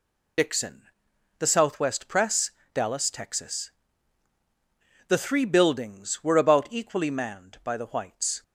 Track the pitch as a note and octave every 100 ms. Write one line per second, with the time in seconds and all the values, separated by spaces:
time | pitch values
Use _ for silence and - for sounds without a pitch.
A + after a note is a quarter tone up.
0 | _ _ _ - D3+ - E2 C#2 _ _
1 | _ _ _ _ D#3 F3 D3+ - C#3 -
2 | - F#3 A3 - - _ _ - A2 C3
3 | - - G2 - - - - _ _ _
4 | _ _ _ _ _ _ _ _ _ _
5 | _ F3 - C#4 A#3+ F3+ F3 C3 A2+ G2
6 | G2+ - D3+ D#3+ D3 D3 C#3 A#3 A3+ F#3+
7 | D#3 C3+ A#2+ G2 F#2 - - A#2+ A#2 B2
8 | F#2+ _ - - _